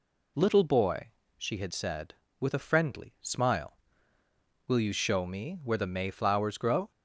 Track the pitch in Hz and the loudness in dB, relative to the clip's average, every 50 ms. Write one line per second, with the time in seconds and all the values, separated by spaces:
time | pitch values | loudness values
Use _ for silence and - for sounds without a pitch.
0 | _ _ _ _ _ _ _ 139 175 208 - 202 185 147 143 123 104 90 78 - | _ _ _ _ _ _ _ 2 2 6 6 6 6 6 4 4 4 4 0 -2
1 | - - _ _ _ _ _ _ - - 113 92 98 90 - - - 95 80 78 | -6 -12 _ _ _ _ _ _ -8 -8 -6 -6 -6 -6 -6 -6 -4 -4 -4 -6
2 | 76 - - _ _ _ _ _ 131 143 - 139 - - - 160 165 143 - 104 | -8 -12 -16 _ _ _ _ _ -4 -2 -2 -4 -2 2 2 2 2 0 -6 -10
3 | - 117 _ _ - - - 123 123 127 113 82 67 - _ _ _ _ _ _ | -16 -16 _ _ -12 -10 -2 0 2 2 2 0 -4 -10 _ _ _ _ _ _
4 | _ _ _ _ _ _ _ _ _ _ _ _ _ - 123 120 110 104 101 - | _ _ _ _ _ _ _ _ _ _ _ _ _ 0 0 2 2 0 -2 -2
5 | - - 104 95 90 90 95 98 110 151 190 180 143 117 113 101 104 92 92 92 | 0 0 0 0 0 -2 -6 -8 -8 -8 -10 -10 -4 -4 -2 -2 -2 -2 -2 -4
6 | 95 98 - - 113 101 101 104 107 104 - - - 117 123 170 196 - _ _ | -4 -4 -4 -2 0 2 2 2 0 -2 -4 -2 0 0 0 0 -2 -6 _ _